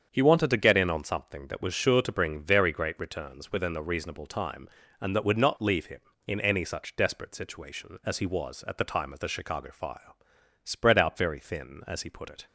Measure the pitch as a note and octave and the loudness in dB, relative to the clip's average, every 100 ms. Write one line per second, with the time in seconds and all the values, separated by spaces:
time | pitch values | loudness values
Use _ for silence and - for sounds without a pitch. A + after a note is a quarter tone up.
0 | _ - C#3 E3 D3+ A#2 A2+ G2 F2+ D#2+ | _ 4 6 6 4 6 6 6 4 -2
1 | D2 D#2+ - D2 C#2 - F#2 - C3+ B2+ | -2 -6 -6 -14 -10 -6 -6 0 4 4
2 | B2 - E2 D2+ D2+ G2+ F#2 D#2+ D#2+ - | 2 0 -2 -2 4 4 4 0 -6 -4
3 | E2 - C#2+ C2 - G2+ F2 D#2+ D#2 E2+ | -10 -8 -12 -14 -8 -4 -2 -4 -2 -4
4 | D2+ D2+ D2 - E2+ C2+ C2+ - _ _ | -4 -12 -8 -6 -6 -8 -16 -20 _ _
5 | G2+ G#2 G#2 G#2+ C#3 - G#2 F2+ - C#2 | -2 0 2 2 2 2 0 0 -2 -18
6 | _ _ - G#2 G2+ G2 E2 D#2 - - | _ _ -8 -2 0 0 -2 -6 -8 0
7 | F#2+ - - - - - C#2+ - - F2+ | 0 0 -12 -12 -12 -12 -14 -14 -14 -8
8 | - - F#2+ F2+ C2+ C2+ - - - - | -6 -4 -2 -2 -4 -10 -12 -4 -2 -2
9 | C#2 C2+ E2+ - - D2+ B1+ - D2 - | -4 -8 -6 -6 -6 -6 -6 -8 -8 -8
10 | - _ _ _ _ _ - - A#2 G#2 | -18 _ _ _ _ _ -12 2 6 6
11 | D#2+ - F2 D2 - D#2+ B1+ C#2+ - F#2 | 4 2 -2 -2 -10 -10 -10 -16 -10 -10
12 | D#2+ - - - - | -10 -14 -16 -16 -18